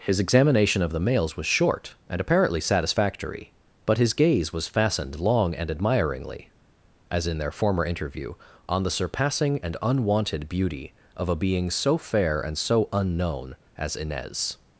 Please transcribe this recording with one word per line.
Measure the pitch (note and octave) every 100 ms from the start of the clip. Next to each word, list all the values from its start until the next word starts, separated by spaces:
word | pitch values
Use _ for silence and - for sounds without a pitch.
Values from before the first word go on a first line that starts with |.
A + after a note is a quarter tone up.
His | - F#2+
examination | F#2 B2 D3 A#2 G#2 G2
of | E2+
the | D#2+
males | G2 B2+ E2 -
was |
short, | - - E3+ - - - _
and | E2+
apparently | - F3 F#3+ E2
satisfactory. | - F#2+ E2 - G2+ - D#2 - - _ _ _
But | - A2
his | A#2
gaze | - D#3+ C#3 D#2
was | E2 -
fastened | G#2+ G#2+ - C#2 C#2+
long | F#2 A#2+ F2+
and | D2 E2
admiringly, | D#2 G#2 B2+ D#2 C2 C2+ C2 - _ _ _ _ _ _
as | F2 E2+
in | D#2
their | D2
former | - G#2 F#2
interview, | E2 F2 D2+ D2 C2 - - - -
on | F#2
the | F#2+
surpassing | - F2+ - C#3 - C#3+ C#3+
and | E2+ -
unwonted | A2+ C3+ G#2 G#2 G#2 D#2 D#2
beauty | E2+ F#2+ C#2+ C#2+ _ _ -
of | F2
a | E2
being | F#2+ F2+ F2+
so | - C3+
fair | D#3+ - G#2+ E2+ D2+
and | D2+ D#2
so | - A#2 G#2
unknown | G2+ F#2+ E2+ F2 C#2 C2 - _ -
as | D2+
Inez. | - D2+ C#2 B1 - - - _